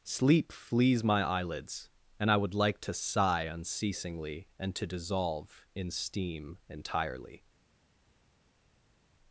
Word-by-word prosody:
Sleep 150 +4 +4
flees 120 0 +3
my 105 -2 +5
eyelids, 90 -3 -3 0.3
and 105 +1 +5
I 105 - +8
would 100 -2 0
like 105 -1 +3
to - - -4
sigh 85 -2 +2
unceasingly 85 -1 -5
and 95 0 -4
to - - -3
dissolve 85 -3 -4
in 90 -2 -5
steam 85 -6 -4
entirely. - - -5
95 Hz, 110 wpm, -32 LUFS, 85-105 Hz, 0.3 s, I